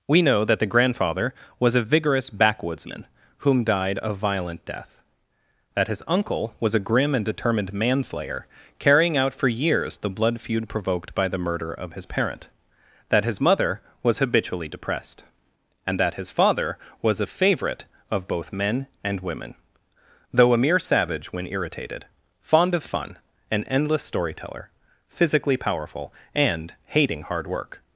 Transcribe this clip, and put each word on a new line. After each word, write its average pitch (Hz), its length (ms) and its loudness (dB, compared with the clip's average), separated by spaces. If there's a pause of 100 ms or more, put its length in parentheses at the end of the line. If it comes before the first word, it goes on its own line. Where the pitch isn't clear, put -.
We 165 140 6
know 120 240 4
that 107 140 2
the 113 60 2
grandfather 110 680 0 (260)
was 120 160 4
a 123 80 4
vigorous 139 460 2
backwoodsman, 101 760 0 (340)
whom 135 240 4
died 98 380 0
a 107 140 -2
violent 98 500 -2
death; - 380 -12 (720)
that 98 120 2
his 107 200 -6
uncle 147 520 -2
was 110 140 2
a 107 60 2
grim 127 360 0
and 110 100 0
determined 107 480 -2
manslayer, 101 760 -2 (320)
carrying 156 360 4
out 135 180 0
for - 140 0
years 117 520 0
the 101 100 -2
blood 110 320 0
feud 113 260 -2
provoked 92 460 -4
by 95 140 0
the 92 100 -2
murder 85 340 -4
of 85 220 -10
his 92 140 -10
parent; 101 420 -4 (600)
that 104 160 4
his 110 140 -2
mother 123 420 2 (200)
was 117 160 2
habitually 110 500 0
depressed, - 580 -6 (600)
and 92 140 -2
that 90 160 0
his 95 160 -8
father 113 480 2 (240)
was 110 180 2
a 101 60 0
favourite 143 580 0 (240)
of 95 180 -2
both 85 240 -4
men 107 360 -2 (160)
and 101 180 -4
women, 64 320 -8 (800)
though 123 200 6
a 117 40 4
mere 151 220 2
savage 87 520 0
when 107 140 -6
irritated, 64 640 -8 (340)
fond 170 320 4
of 165 100 -4
fun, - 340 -8 (340)
an 104 160 0
endless 147 360 0
storyteller, - 680 -4 (360)
physically 147 500 2
powerful, 76 540 -4 (220)
and 87 400 -2 (140)
hating 104 360 0
hard 82 220 -6
work. - 380 -8 (120)